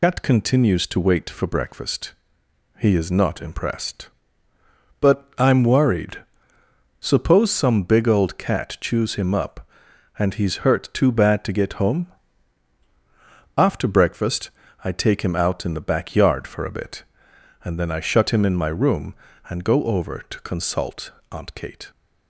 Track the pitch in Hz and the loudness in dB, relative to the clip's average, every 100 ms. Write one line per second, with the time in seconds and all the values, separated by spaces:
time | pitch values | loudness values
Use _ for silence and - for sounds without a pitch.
0 | 180 180 - 120 - 131 117 90 - 95 | -2 -2 0 0 2 2 2 2 0 -2
1 | 90 90 - - 90 78 64 - - - | 0 0 -2 -8 -4 -4 -6 -10 -10 -10
2 | - _ _ _ _ _ _ _ 107 90 | -12 _ _ _ _ _ _ _ 2 2
3 | 80 92 87 - 82 - 73 - - - | 0 0 0 -2 -10 -6 -6 -6 -10 -12
4 | - _ _ _ _ _ _ _ _ _ | -20 _ _ _ _ _ _ _ _ _
5 | 139 139 _ - 131 131 117 131 147 87 | 2 2 _ 0 4 4 4 4 2 0
6 | - - - _ _ _ _ _ _ _ | -4 -14 -20 _ _ _ _ _ _ _
7 | - 135 - 185 226 - 127 110 87 110 | 0 0 4 4 4 0 2 0 2 2
8 | 113 104 95 - - 104 - - - 117 | 4 2 2 -2 -4 -4 -4 -10 -4 -2
9 | 110 - 92 98 - - - _ _ _ | -2 -2 -2 -2 -4 -10 -20 _ _ _
10 | _ - 101 - 101 - 139 110 - - | _ -2 -2 0 -2 0 2 0 -2 0
11 | 131 113 107 107 - 98 98 - 101 156 | 2 4 4 2 -2 -2 -2 0 0 0
12 | 175 _ _ _ _ _ _ _ _ _ | -6 _ _ _ _ _ _ _ _ _
13 | _ _ _ - _ - 190 - 110 95 | _ _ _ -20 _ 0 0 0 2 4
14 | 87 - 110 - - _ _ _ 95 90 | 4 2 -4 -4 -8 _ _ _ -6 0
15 | 117 101 95 85 87 90 87 78 78 80 | 0 2 0 0 0 0 -4 -4 -2 -4
16 | - 107 95 67 - - 78 - - - | -2 2 4 2 -6 -8 -8 -8 -10 -14
17 | _ _ _ _ _ _ 90 82 85 80 | _ _ _ _ _ _ -8 -4 -4 -4
18 | - 117 107 110 101 90 78 85 139 82 | 0 2 2 2 2 2 -2 0 0 0
19 | 82 - - _ - 87 90 135 - 101 | -6 -14 -20 _ -10 -6 0 0 2 -2
20 | 80 67 - - - 87 - - 67 - | -2 -10 -12 -14 -8 -6 -4 -4 -6 -8
21 | - _ _ 80 73 - - - - _ | -18 _ _ -14 -14 -12 -14 -14 -20 _
22 | _ _ | _ _